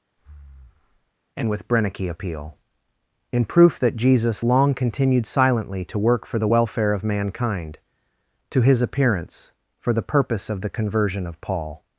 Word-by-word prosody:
and 110 - -2
with 105 - -6
Brennecke 100 -6 -1
appeal, 80 -4 -9 0.8
in 120 -1 +1
proof 170 +7 +6
that 120 -2 +1
Jesus 120 -2 +2
long 130 +3 +3
continued 125 -1 0
silently 110 -9 +1
to 105 - -5
work 115 +1 +1
for 115 - -3
the 110 -1 0
welfare 110 -2 +1
of 100 - -4
mankind, 100 -5 -4 0.7
to 130 - +1
his 125 0 +5
appearance 120 - -1 0.3
for 120 - -1
the 115 - 0
purpose 120 -8 -1
of 100 -3 -4
the 105 - -4
conversion 105 -4 -2
of 85 -1 -12
Paul? 80 -5 -7
110 Hz, 145 wpm, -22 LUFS, 100-120 Hz, 0.8 s, proof